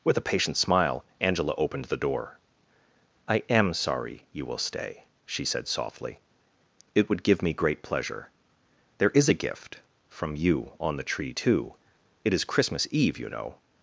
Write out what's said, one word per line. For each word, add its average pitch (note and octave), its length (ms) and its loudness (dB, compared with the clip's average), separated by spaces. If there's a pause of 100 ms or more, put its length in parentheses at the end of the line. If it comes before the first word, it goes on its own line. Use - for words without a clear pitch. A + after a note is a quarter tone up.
With D#3 140 4
a - 40 0
patient - 360 -2
smile E2+ 480 2 (160)
Angela E2 360 2
opened C#3+ 280 0
the C#3 120 -2
door. C3 420 -4 (880)
"I A2 220 0
am G#2+ 240 4
sorry B1 580 -4
you C#2+ 140 -8
will A#1+ 140 -6
stay," - 460 -8 (200)
she - 200 -8
said A#1+ 220 -4
softly. A#1 520 -6 (760)
"It G#2 140 4
would G2 140 0
give G2 180 4
me E2+ 120 0
great D#2 300 0
pleasure. A1+ 480 -6 (680)
There G2+ 120 4
is C#3 180 6
a F2 60 4
gift - 460 -6 (280)
from D2+ 260 -6
you D2+ 440 2
on D#2 180 -2
the C2+ 60 -8
tree, C2 300 -6
too. C2 440 0 (500)
It G2+ 100 2
is E2+ 100 0
Christmas - 480 -2
Eve, C3+ 260 2
you A1+ 120 -10
know!" A1 280 -10 (240)